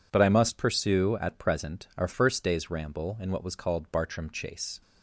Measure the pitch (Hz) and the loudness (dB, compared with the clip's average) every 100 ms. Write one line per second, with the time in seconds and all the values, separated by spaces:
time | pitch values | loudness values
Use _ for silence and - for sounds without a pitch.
0 | _ 101 98 107 117 - 120 - 104 95 | _ 4 6 6 4 2 -2 0 2 2
1 | 95 110 90 - - 78 76 85 - - | 2 0 -4 -2 -2 -2 -4 -10 -12 -4
2 | 90 - 127 - 92 82 - 80 76 76 | -4 2 0 2 0 0 -2 -6 -6 -6
3 | 85 110 95 95 90 - 92 85 80 82 | -6 -6 -4 -4 -4 -6 -2 -2 -2 -2
4 | 82 - 78 - - - - - _ _ | -2 -6 -8 -8 -10 -10 -12 -12 _ _